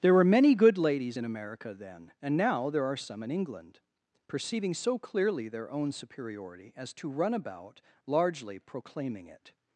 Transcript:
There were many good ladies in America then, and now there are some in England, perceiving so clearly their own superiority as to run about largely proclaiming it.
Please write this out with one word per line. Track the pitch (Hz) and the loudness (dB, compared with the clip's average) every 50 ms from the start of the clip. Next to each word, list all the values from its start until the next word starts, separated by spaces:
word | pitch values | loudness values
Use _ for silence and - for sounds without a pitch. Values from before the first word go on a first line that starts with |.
There | - 185 185 | 6 8 8
were | 185 180 | 8 8
many | 180 202 247 269 294 269 | 8 8 8 8 6 8
good | 185 220 226 202 185 | 8 8 6 8 6
ladies | 160 156 143 139 127 123 113 | 2 2 2 0 -2 -4 -6
in | 127 120 | -6 -6
America | 117 113 107 107 104 110 - - 113 101 | -6 -6 -8 -8 -10 -12 -12 -12 -14 -12
then, | 95 101 95 90 85 85 85 _ _ | -12 -14 -16 -14 -16 -20 -20 _ _
and | - 139 147 | -4 -2 0
now | 165 202 247 190 123 123 147 | 2 2 0 0 -2 -4 -2
there | 147 151 135 | -2 -2 -2
are | 135 139 | -2 -4
some | 127 - - 104 107 113 | -6 -8 -12 -10 -10 -8
in | 117 | -6
England, | 147 190 190 147 107 87 82 82 _ _ _ _ _ _ _ _ _ _ _ | -4 -4 -4 -6 -8 -14 -14 -20 _ _ _ _ _ _ _ _ _ _ _
perceiving | _ - 139 - - 233 226 202 185 165 | _ -8 -8 -6 -4 -6 -4 -4 -4 -4
so | - - 233 254 240 | -2 -2 -2 -2 -2
clearly | - - - 202 185 214 202 139 110 110 | -6 -6 -2 0 0 0 -2 -4 -6 -8
their | 110 113 113 - | -10 -10 -10 -8
own | 135 147 147 143 | -6 -4 -4 -4
superiority | 135 - - 120 - - 123 113 104 104 98 90 87 90 95 117 _ | -4 -8 -14 _ -14 -12 -10 -10 -10 -10 -12 -12 -14 -16 -20 -20 _
as | 127 131 123 - | -14 -14 -14 -14
to | - - 151 | -12 -10 -8
run | 135 143 170 214 240 | -2 -2 -2 0 -2
about | 226 139 107 92 87 90 104 _ - _ _ _ _ _ | -4 -6 -8 -12 -12 -16 -18 _ -20 _ _ _ _ _
largely | - 139 156 175 180 170 143 123 101 98 95 | -2 0 0 0 0 -2 -6 -10 -12 -12 -12
proclaiming | _ _ - 127 - - _ 160 139 131 110 98 87 | _ _ -14 -14 -14 -12 _ -8 -8 -8 -8 -10 -14
it. | 82 76 _ _ - _ _ _ _ _ | -18 -20 _ _ -20 _ _ _ _ _